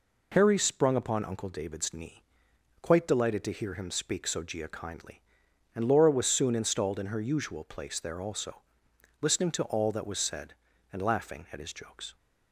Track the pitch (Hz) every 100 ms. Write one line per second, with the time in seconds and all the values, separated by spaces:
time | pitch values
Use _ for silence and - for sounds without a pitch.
0 | _ _ _ 180 208 196 - - 135 131
1 | 117 110 - 92 98 80 80 78 - 82
2 | 82 - _ _ _ _ _ _ - 170
3 | 170 131 117 104 107 - 104 90 92 -
4 | - 92 - - 85 82 78 - 82 82
5 | - - _ _ _ _ _ 113 117 143
6 | 160 131 117 - 131 117 110 - 98 101
7 | 98 110 113 151 - 80 - - 71 -
8 | 82 85 101 101 - - _ _ _ _
9 | _ _ 143 - 180 - - 110 107 107
10 | 98 95 - 76 76 - _ _ _ 95
11 | 101 110 - 71 82 71 80 - - -
12 | - _ _ _ _